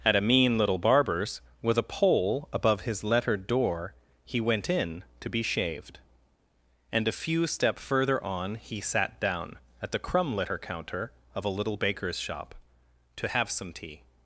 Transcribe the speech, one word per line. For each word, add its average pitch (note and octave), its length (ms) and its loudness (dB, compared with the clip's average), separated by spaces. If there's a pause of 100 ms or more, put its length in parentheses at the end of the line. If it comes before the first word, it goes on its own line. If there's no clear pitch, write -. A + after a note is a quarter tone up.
At G#2+ 120 6
a G2+ 60 6
mean B2 360 6
little G2 220 2
barber's G#2+ 600 2 (200)
with A2+ 160 2
a A2+ 60 2
pole C3 680 2
above G#2+ 300 2
his A2 220 -4
lettered A2 420 2
door G2 480 0 (320)
he A#2+ 160 -2
went A2 280 0
in F#2 340 -2 (160)
to - 100 -8
be A2+ 140 -2
shaved. E2+ 560 -4 (920)
And A2+ 160 2
a A2 40 2
few E3 360 -2
step A#2+ 300 0
further C3+ 460 0
on F#2+ 320 -4
he A2 260 -8
sat - 380 -2
down F2 380 -2 (240)
at - 100 -6
the G#2+ 80 -2
crumb F3 360 0
litter F#2+ 220 -2
counter F2 540 -6 (240)
of G2 100 -4
a G#2 40 2
little G#2 280 -2
baker's G2 420 -2
shop - 360 -8 (600)
to A#2 100 -4
have A#2+ 240 -2
some F2 220 -8
tea. D2+ 300 -14 (220)